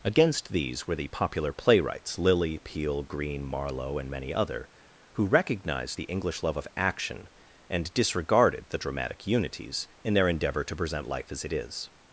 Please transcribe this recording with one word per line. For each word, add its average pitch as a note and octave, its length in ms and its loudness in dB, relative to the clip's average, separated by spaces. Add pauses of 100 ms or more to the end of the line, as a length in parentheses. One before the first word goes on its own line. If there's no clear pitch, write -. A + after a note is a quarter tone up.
Against D#3 480 4
these C2 360 -2
were F2 80 0
the D2 140 -4
popular D#2 440 -2
playwrights, - 640 2
Lyly, F2 400 4
Peele, D2 460 -4
Greene, C#2+ 420 -6
Marlowe, C2+ 540 -4
and C2+ 100 -6
many C2+ 240 -6
other, C#2+ 340 -2 (460)
who A2 120 2
recognized G2 760 0
the - 80 -6
English F2+ 380 -2
love D#2+ 140 0
of C#2 200 -6
action - 500 -4 (420)
and F2 240 -2
disregarded G2+ 760 4
the - 80 -4
dramatic C2+ 500 -6
unities F#2+ 600 -2 (160)
in A2 80 2
their F#2+ 160 6
endeavor D2+ 340 0
to - 120 -6
present D2+ 340 -4
life C2 220 -6
as - 120 -8
it - 80 -6
is. A#1+ 380 -6 (240)